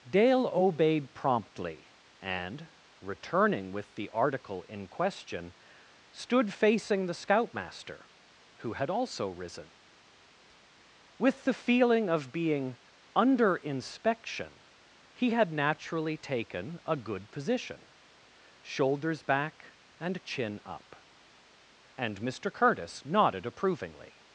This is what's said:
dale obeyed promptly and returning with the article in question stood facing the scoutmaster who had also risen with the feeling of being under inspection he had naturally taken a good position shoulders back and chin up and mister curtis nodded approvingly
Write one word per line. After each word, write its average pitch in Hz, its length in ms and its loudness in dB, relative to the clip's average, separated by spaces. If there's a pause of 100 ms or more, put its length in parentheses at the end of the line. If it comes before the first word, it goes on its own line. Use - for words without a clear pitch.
dale 240 420 4
obeyed 156 600 2
promptly 95 760 -2 (280)
and 95 500 -6 (320)
returning 98 720 0
with 101 220 -8
the 104 160 -8
article 113 540 -2
in 101 240 -10
question 90 680 -6 (580)
stood 233 400 0
facing 214 560 2
the 175 80 -6
scoutmaster 117 960 -2 (500)
who 113 160 -6
had 139 160 -4
also 202 380 -4
risen 85 440 -12 (1500)
with 262 260 2
the 254 100 2
feeling 240 540 4
of 147 240 0
being 143 440 0 (400)
under 226 400 6
inspection - 1040 -4 (520)
he 247 180 2
had 214 220 2
naturally 156 640 0
taken 120 680 -4
a 160 100 0
good 104 360 -8
position 175 540 -4 (760)
shoulders 147 640 0
back 143 500 -2 (240)
and 175 260 -4
chin 104 400 -4
up - 420 -14 (880)
and 107 260 -4
mister 127 300 -4
curtis 170 560 2
nodded 131 400 2
approvingly 113 800 -4 (100)